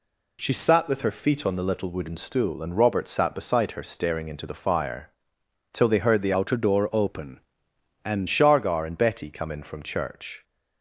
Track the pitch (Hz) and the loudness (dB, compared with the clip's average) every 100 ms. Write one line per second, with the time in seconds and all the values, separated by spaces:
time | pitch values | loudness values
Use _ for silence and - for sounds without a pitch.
0 | _ _ _ _ - 131 - 165 151 135 | _ _ _ _ -2 4 6 6 4 -2
1 | 113 - 147 139 98 92 92 92 92 90 | -2 0 0 2 0 0 -2 -2 -4 -6
2 | 80 82 - 131 101 73 80 90 120 92 | -6 -6 -2 0 0 -2 -4 2 2 2
3 | - - 90 - - 123 104 - 71 - | -2 0 0 0 0 0 0 -6 -10 -4
4 | 85 80 78 73 76 - 98 85 71 60 | -2 -2 -6 -10 -10 -6 -2 0 -2 -8
5 | - _ _ _ _ _ _ - 117 107 | -12 _ _ _ _ _ _ 0 2 4
6 | 113 107 98 95 98 123 107 98 104 110 | 4 2 2 0 0 0 2 2 0 0
7 | 101 - 71 62 _ _ _ _ _ _ | -2 -4 -12 -16 _ _ _ _ _ _
8 | 107 104 95 - 147 143 98 82 80 85 | -4 -2 0 4 6 6 2 -2 -4 0
9 | 117 - 76 - 80 76 73 78 71 87 | 0 0 -12 -8 -6 -6 -8 -10 -6 -6
10 | 65 - - - _ _ _ _ | -6 -8 -16 -16 _ _ _ _